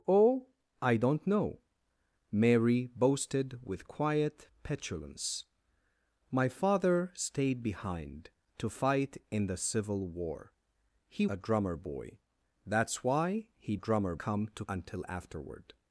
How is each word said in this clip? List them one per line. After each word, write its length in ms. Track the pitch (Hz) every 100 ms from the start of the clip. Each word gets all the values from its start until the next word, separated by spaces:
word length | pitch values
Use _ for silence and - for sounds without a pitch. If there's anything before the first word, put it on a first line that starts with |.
| -
"Oh, 400 | 196 220 262 254 _ _ _
I 160 | 127 117
don't 280 | 120 151 -
know," 320 | 208 151 - _ _ _ _ _ _ _
Mary 600 | 104 117 120 117 120 123
boasted 640 | - 127 139 - 135 135 127
with 260 | 127 95 -
quiet 640 | - 151 151 151 - - _
petulance. 840 | - 143 - 85 73 76 - - - _ _ _ _ _ _ _ _
"My 180 | 127 127
father 640 | - 190 196 185 175 180
stayed 480 | - - - 135 127
behind 680 | 117 92 101 85 71 73 - _ _ -
to 120 | 113
fight 480 | - 135 139 139 - _
in 160 | 104 98
the 100 | 90
Civil 500 | - 113 104 101 92
War. 460 | 85 85 73 - _ _ _ _ _ _
He 180 | - 208
a 80 | 95
drummer 400 | - 110 98 80
boy. 440 | 85 69 57 - _ _ _ _ -
That's 380 | 107 110 -
why 460 | 127 143 170 214 - _
he 180 | -
drummer 400 | 101 - 107 95 82
come 300 | - 104 110 -
to 100 | 107
Until 360 | 95 - 92 -
afterward." 680 | 90 - 82 69 - - - _